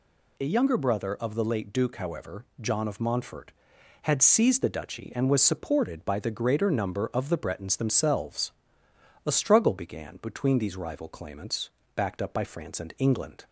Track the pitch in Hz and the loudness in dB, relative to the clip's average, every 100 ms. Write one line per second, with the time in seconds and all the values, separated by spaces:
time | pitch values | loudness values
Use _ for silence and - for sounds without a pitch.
0 | _ _ _ _ 139 214 269 233 135 107 | _ _ _ _ 0 2 2 2 2 2
1 | 98 104 117 107 110 113 107 131 127 - | 0 -4 -4 -2 0 -2 -2 0 0 0
2 | 90 78 - 95 - - 113 107 110 98 | -6 -6 -10 -14 -14 -8 -2 0 -2 -2
3 | 113 120 - 73 - _ _ _ - - | 0 0 -2 -12 -14 _ _ _ -20 -6
4 | - 143 - - 233 - 110 - - - | 0 4 6 6 4 4 0 -2 -8 -12
5 | 123 123 131 139 - - - 294 214 80 | -6 0 2 4 4 0 0 0 0 -4
6 | - 101 117 107 120 151 202 131 95 92 | -2 0 -2 -2 0 2 2 2 0 -2
7 | 110 127 139 165 95 92 95 - 113 - | 0 -2 0 -2 -2 -4 -4 -2 0 0
8 | 156 113 76 - - _ _ _ _ _ | 2 0 -2 -6 -8 _ _ _ _ _
9 | _ _ - - - 214 104 92 87 82 | _ _ -2 -2 4 6 6 0 -8 -10
10 | 76 - - - 135 131 107 92 82 80 | -12 -10 -10 -2 2 2 0 -4 -8 -8
11 | 80 - 78 73 - - - _ _ - | -12 -12 -12 -10 -8 -6 -8 _ _ -4
12 | 98 - 98 107 107 - 78 - 82 - | -4 -2 -4 -2 -4 -8 -10 -8 -10 0
13 | 135 110 76 - - | 2 2 -2 -14 -20